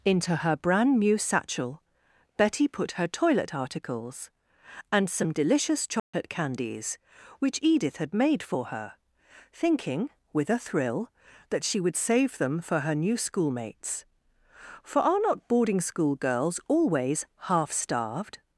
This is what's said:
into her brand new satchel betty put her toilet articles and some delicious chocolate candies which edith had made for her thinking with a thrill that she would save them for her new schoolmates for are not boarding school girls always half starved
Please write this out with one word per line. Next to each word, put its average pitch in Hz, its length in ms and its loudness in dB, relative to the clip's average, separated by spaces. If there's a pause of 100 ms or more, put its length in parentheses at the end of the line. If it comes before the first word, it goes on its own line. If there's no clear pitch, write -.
into 180 340 2
her 160 180 2
brand 220 440 4
new 208 200 4
satchel - 640 -4 (520)
betty 214 320 2
put - 260 -4
her 175 140 -2
toilet 269 460 0
articles 123 760 -8 (600)
and 196 160 4
some 170 240 -2
delicious 190 540 2
chocolate - 420 -6
candies 120 720 -6 (400)
which 269 240 0
edith 294 360 2
had 151 140 -4
made 247 300 2
for 127 240 -2
her 107 280 -8 (600)
thinking 262 560 0 (240)
with 151 160 2
a 226 80 2
thrill 147 540 -2 (400)
that - 120 -2
she - 160 -2
would - 180 0
save 254 420 2
them 151 220 0
for 165 180 -2
her 151 160 0
new 175 200 0
schoolmates 131 920 -4 (760)
for - 220 0
are 349 160 2
not 403 280 0
boarding 226 340 2
school 151 340 0
girls 135 520 0
always 160 680 0
half 165 380 0
starved 120 680 -4 (200)